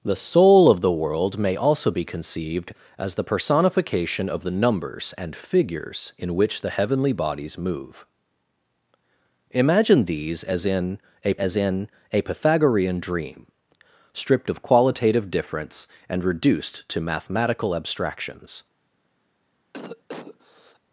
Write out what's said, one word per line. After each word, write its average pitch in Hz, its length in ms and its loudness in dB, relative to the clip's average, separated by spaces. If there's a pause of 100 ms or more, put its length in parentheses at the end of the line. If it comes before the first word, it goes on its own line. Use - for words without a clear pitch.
The 98 120 0
soul 190 520 8
of 95 140 6
the 92 100 2
world 82 460 -2
may 98 180 0
also 143 360 0
be 87 120 -4
conceived 82 720 -6 (240)
as - 180 -6
the 104 80 -4
personification 127 1040 0
of 82 120 -4
the 90 100 -6
numbers 92 640 -2
and 85 200 -10
figures - 840 -4
in 87 180 -4
which 101 260 0
the 92 100 -6
heavenly 131 420 0
bodies 76 420 -4
move. 76 500 -6 (1500)
Imagine 156 540 4
these 82 380 -4
as 92 220 -2
in 95 320 0 (260)
a 98 120 0
as 95 220 -2
in 98 300 0 (240)
a 104 120 2
Pythagorean 107 760 2
dream, 85 480 -8 (680)
stripped - 340 0
of 90 140 -6
qualitative 120 680 2
difference 78 560 -6 (220)
and 90 160 -4
reduced 92 640 0
to 82 140 -2
mathematical 95 720 -2
abstractions. - 880 -8 (2250)